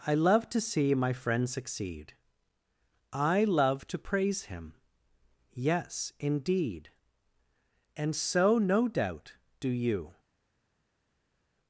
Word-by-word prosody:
I 150 - +3
love 190 +9 +4
to 235 - 0
see 155 -11 +1
my 125 -1 +1
friend 125 -1 -1
succeed; 115 - -7 1.0
I 155 +9 +3
love 140 -9 +2
to - - -5
praise 195 0 -1
him; 85 -4 -13 0.8
yes, 155 +7 -2
indeed! 145 - -2 1.1
And 150 0 -2
so, 195 +7 +4
no 215 +3 +3
doubt, 95 - -4 0.2
do 130 - -2
you. 120 -9 -2
145 Hz, 105 wpm, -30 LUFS, 120-185 Hz, 1.1 s, love